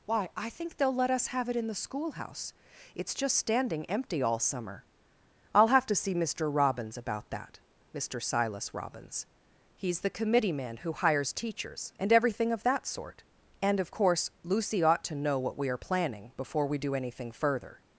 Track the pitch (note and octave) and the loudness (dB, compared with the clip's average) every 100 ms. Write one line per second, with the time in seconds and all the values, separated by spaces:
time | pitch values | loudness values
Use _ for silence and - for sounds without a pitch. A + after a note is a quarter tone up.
0 | - A3 F#3 - A3+ - E4+ - C4+ B3+ | 0 -2 -2 -6 -8 -6 -10 0 2 4
1 | B3+ B3+ - B3+ A#3+ A#3+ A3+ G#3 - C4+ | 2 2 0 -2 0 -2 -2 -4 -6 -4
2 | D#4+ D#3+ B2 - - _ - - - - | -4 -4 -8 -8 -12 _ -20 -20 -14 -8
3 | F3+ - C4+ - - A#3 C4 D#3 - G#3+ | -6 -2 0 0 2 0 2 -2 -2 -4
4 | C4 D#3 A#2+ A2+ - C3 G#2+ G2+ _ _ | -2 0 2 2 0 -4 -8 -10 _ _
5 | _ _ _ _ _ G3+ A3 C4 - G#3 | _ _ _ _ _ 6 6 6 4 -2
6 | - F3 D#3+ - D#3 C#3+ C#3 B2 A2 A#2 | 0 0 -2 0 0 4 2 2 -6 -8
7 | A#2 G#2+ - G#2 - - _ _ _ C#3+ | -6 -6 -4 -8 -8 -18 _ _ _ -8
8 | - B2 - A#2+ A#2 G2+ - G#2+ F#2 A2+ | -6 -6 -2 0 0 -2 -8 -8 -8 -12
9 | G#2+ - - _ _ _ _ _ F#3 F3 | -12 -12 -12 _ _ _ _ _ -2 0
10 | G3 - G#3+ A3+ G#3+ C#3+ B2+ A#2 E3+ D#3 | -4 -2 2 4 4 -2 -6 -6 -6 2
11 | F3 D3+ C#3 - A#3 - D#2+ - - - | 4 4 0 -4 -8 -8 -10 -10 -14 -4
12 | G3 A3+ A#3 G3+ A3+ A3+ B3 C#4 - - | 6 6 6 2 -2 2 0 0 -4 -8
13 | D#2+ - - _ _ _ G3 G3 F3+ - | -10 -14 -20 _ _ _ 2 2 -2 2
14 | F#3+ E3+ - _ E3+ G#3+ G#3 G#3 D#3+ E3+ | 4 4 -2 _ -2 -2 0 2 4 4
15 | - D3 D3 C#3 B2+ - C#3 B2 - F#3 | 0 -2 0 0 -2 -2 -2 -2 -2 -2
16 | D#3+ G#2+ A2 - C3 D3+ C#3+ C#3+ C#3 C3+ | 0 -4 -12 -10 -4 0 0 0 -2 -2
17 | B2+ - A#2+ - D3 C3+ - - _ | -4 -6 -10 -2 0 0 -4 -18 _